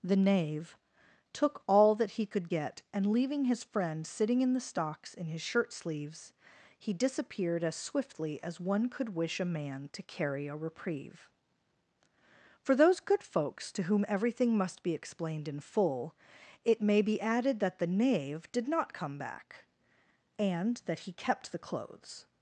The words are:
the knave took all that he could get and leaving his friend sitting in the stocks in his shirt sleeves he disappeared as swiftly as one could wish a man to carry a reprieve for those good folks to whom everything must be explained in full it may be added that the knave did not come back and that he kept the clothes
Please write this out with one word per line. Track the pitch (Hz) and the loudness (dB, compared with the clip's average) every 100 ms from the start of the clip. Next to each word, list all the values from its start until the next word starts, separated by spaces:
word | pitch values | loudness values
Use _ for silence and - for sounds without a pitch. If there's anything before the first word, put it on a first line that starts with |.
the | 180 | 2
knave | 196 190 196 151 151 165 - _ _ - _ _ | 4 6 4 2 -4 -8 -18 _ _ -20 _ _
took | - 294 - - | 0 0 0 4
all | 202 214 | 8 8
that | 214 214 | 6 0
he | - | -2
could | 208 202 170 | -2 -2 -2
get | 165 147 - _ | -4 -4 -8 _
and | 202 196 | -2 2
leaving | 226 262 285 254 | 2 2 0 0
his | 240 | 0
friend | - 220 170 156 160 | -2 -4 -2 -4 -8
sitting | - 220 247 | -2 0 2
in | 254 | 2
the | 254 | 0
stocks | 247 - 156 151 - | -2 -4 -4 -6 -16
in | - 165 | -10 -8
his | 160 | -6
shirt | - 240 - | 0 0 0
sleeves | - 170 151 147 160 - _ - - - _ | -6 -6 -6 -8 -12 -20 _ -20 -20 -20 _
he | - | -6
disappeared | 175 262 285 247 - 175 170 | 0 0 0 -6 -4 -2 0
as | 165 | -2
swiftly | - - 185 180 - 156 151 | -4 -4 -4 -4 -6 -6 -6
as | 170 165 | -8 -6
one | 180 202 247 | -2 0 0
could | - 233 170 | -2 -6 -2
wish | 165 - | -4 -2
a | 180 | -4
man | 160 143 135 143 | -4 -6 -8 -12
to | - | -14
carry | - - 147 139 143 | -14 -4 -4 -2 -6
a | 151 | -6
reprieve | 160 160 - 147 - - - _ _ _ _ _ _ _ _ _ _ - - _ | -8 -6 -6 -6 -8 -18 -20 _ _ _ _ _ _ _ _ _ _ -20 -20 _
for | - 262 | 2 8
those | 330 370 | 8 6
good | - 403 | 2 0
folks | - 175 147 - - | 2 -2 -2 -6 -10
to | - | -6
whom | 160 208 - | 0 0 2
everything | 190 233 226 240 220 | 0 0 2 2 2
must | 180 - | 0 -2
be | 180 | -4
explained | 156 - - 160 156 151 | -4 -8 -8 -6 -4 -6
in | 143 | -8
full | - - 180 127 147 _ - - - - | -4 2 2 0 -8 _ -20 -20 -20 -4
it | 226 226 | 0 2
may | 208 208 | 4 4
be | 208 214 | 4 0
added | 214 233 254 220 | 0 0 0 0
that | 190 - | -2 0
the | 170 | 0
knave | 190 254 202 139 151 - | 2 4 2 -2 -8 -4
did | - 240 | -4 -2
not | 330 254 | -2 -4
come | - 151 143 | -6 -8 -6
back | 127 - - - _ _ _ _ _ _ _ - | -10 -10 -16 -20 _ _ _ _ _ _ _ -2
and | 202 170 202 233 - | 0 0 -2 -2 -4
that | 160 | -6
he | - | -6
kept | - - - - | -6 -2 -2 -4
the | - | -10
clothes | - 135 - - - - - _ | -6 -6 -6 -16 -18 -20 -20 _